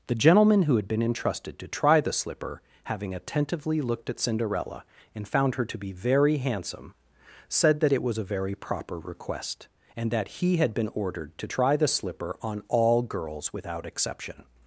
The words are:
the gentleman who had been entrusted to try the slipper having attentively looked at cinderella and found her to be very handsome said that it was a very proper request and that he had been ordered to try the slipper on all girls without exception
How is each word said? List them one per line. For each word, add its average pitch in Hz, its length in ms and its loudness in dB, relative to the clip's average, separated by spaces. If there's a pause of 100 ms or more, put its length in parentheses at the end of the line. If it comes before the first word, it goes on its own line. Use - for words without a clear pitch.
the 123 80 0
gentleman 196 480 6
who 147 120 4
had 101 120 0
been 110 160 0
entrusted 113 560 -2
to 92 80 -10
try 151 340 4
the - 120 -2
slipper - 480 -6 (240)
having 98 280 -4
attentively 151 680 -2
looked 120 280 -2
at 127 100 -6
cinderella 110 640 -2 (300)
and 104 140 -8
found 139 280 2
her 123 100 0
to - 120 -10
be 98 160 -6
very 135 440 2
handsome 110 580 -6 (520)
said 151 340 4
that 143 120 4
it 131 100 2
was 117 140 0
a 110 60 -2
very 95 320 -2
proper - 420 -6
request - 680 -8 (280)
and 113 140 -2
that 110 300 -2
he 180 180 2
had 139 160 2
been 110 160 0
ordered 87 480 -6
to 107 100 -8
try 127 320 2
the 147 120 2
slipper - 540 -4
on 104 260 -6
all 117 340 4
girls 80 500 -6
without 85 340 -8
exception - 580 -8 (220)